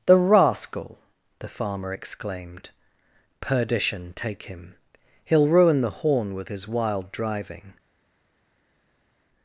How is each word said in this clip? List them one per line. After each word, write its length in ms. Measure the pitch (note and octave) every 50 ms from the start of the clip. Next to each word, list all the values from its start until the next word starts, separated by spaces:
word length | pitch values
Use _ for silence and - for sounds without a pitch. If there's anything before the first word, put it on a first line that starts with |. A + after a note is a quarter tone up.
| _
"The 100 | - F#3
rascal!" 800 | F#3 F3+ F#3 G#3 G3 D#3+ B2+ G#2 - - - - F#2 F2 F#2 F#2 _ _ _ _ _ _ _ _ _
the 80 | -
farmer 460 | G#2 - - A#2 G#2 G2+ G2 F#2+ F#2+
exclaimed, 800 | F#2+ F#2+ - - - _ - G#2 F#2+ F2+ F2+ F2 F2 F2 - - _ _ _ _ _ _ _ _ _ _ _ _ _ _
"perdition 720 | - - C#3 B2+ A#2+ A2 A#2+ G#2 - - A2 F2+ F2+ F2
take 300 | F2+ - - A2+ G#2 _
him! 320 | - - F#2 E2+ F2 F2 - _ _ _ _ _ _ _ _ _ _
He'll 240 | - E3 D#3 D3 D3
ruin 320 | E3 F3+ F3+ E3+ D3+ C#3
the 100 | B2+ G#2
horn 440 | F#2 - - D#3 C#3+ B2 G#2+ G2+ F#2+
with 140 | F#2+ F#2+ -
his 200 | G#2+ F#2+ F#2 G#2+
wild 420 | A2+ A#2+ A2+ G#2+ G#2 G2 F#2 F#2
driving." 640 | - - A2+ A2 G#2+ G#2 G2+ - E2 E2+ - - - _ _ _ _ _ _ _ _ _ _ _ _ _ _ _ _ _ _ _ _ _ _ _ _ _ _ _ _ _ _ _ _ _